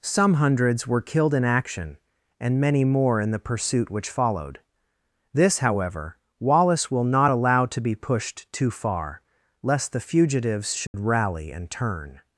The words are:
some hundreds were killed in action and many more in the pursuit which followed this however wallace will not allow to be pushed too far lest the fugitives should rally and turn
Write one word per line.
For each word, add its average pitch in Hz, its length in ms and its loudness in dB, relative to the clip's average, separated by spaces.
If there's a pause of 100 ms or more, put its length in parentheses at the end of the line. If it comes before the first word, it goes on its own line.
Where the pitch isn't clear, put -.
some 202 340 2
hundreds 127 520 2
were 120 140 0
killed 156 320 2
in 131 100 2
action 120 540 -2 (420)
and 123 200 0
many 143 240 2
more 135 380 2
in 107 100 0
the 110 80 -2
pursuit 120 500 -2
which 101 200 -6
followed 90 500 -2 (760)
this 175 260 2
however 92 580 -2 (220)
wallace 165 500 2
will 123 140 0
not 135 280 4
allow 123 380 2
to - 140 -6
be 113 140 -2
pushed - 580 -6
too 127 180 -2
far 85 520 -6 (400)
lest 139 300 -2
the 120 80 -4
fugitives 127 760 0
should - 260 -10
rally 101 500 -2
and 85 200 -12
turn 78 500 -6 (160)